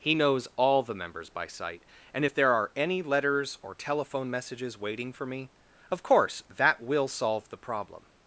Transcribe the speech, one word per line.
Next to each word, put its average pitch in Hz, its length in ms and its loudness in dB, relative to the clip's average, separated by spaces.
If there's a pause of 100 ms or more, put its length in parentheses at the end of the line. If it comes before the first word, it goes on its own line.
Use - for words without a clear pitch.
He 156 140 2
knows 139 400 2
all 135 260 4
the 117 140 -6
members 85 340 -10
by 85 160 -8
sight, 87 400 -10 (260)
and 139 140 0
if 143 100 0
there 135 200 4
are 107 200 0
any 180 280 -2
letters 143 600 0
or 95 140 -12
telephone 139 560 -4
messages 123 480 -8
waiting 110 340 -6
for 135 140 -10
me 131 240 -10 (400)
of 180 140 -4
course 170 440 4
that 139 320 4
will 135 280 0
solve 110 400 -2
the 107 100 -14
problem. 101 500 -8 (180)